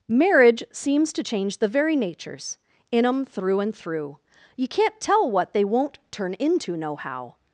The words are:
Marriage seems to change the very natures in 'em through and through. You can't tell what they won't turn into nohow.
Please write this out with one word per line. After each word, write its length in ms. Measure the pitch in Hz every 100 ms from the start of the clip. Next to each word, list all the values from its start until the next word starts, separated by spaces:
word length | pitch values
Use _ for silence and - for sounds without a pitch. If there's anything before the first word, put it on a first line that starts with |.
| -
Marriage 560 | 233 285 330 240 233 -
seems 420 | - 285 285 311
to 100 | -
change 360 | 247 208 196 -
the 100 | 214
very 280 | 262 311
natures 600 | 302 190 - 156 143 - - _ _ _
in 140 | 233
'em 200 | 247 269
through 340 | 262 - 190 196
and 160 | 208
through. 420 | 208 175 160 147 143 _ _ _
You 120 | - 254
can't 340 | - 427 -
tell 300 | - 415 320
what 260 | 196 170
they 120 | 214
won't 340 | 202 233 285 - _
turn 220 | - 185
into 400 | 185 294 349 -
nohow. 600 | 170 156 147 139 127 123 _ _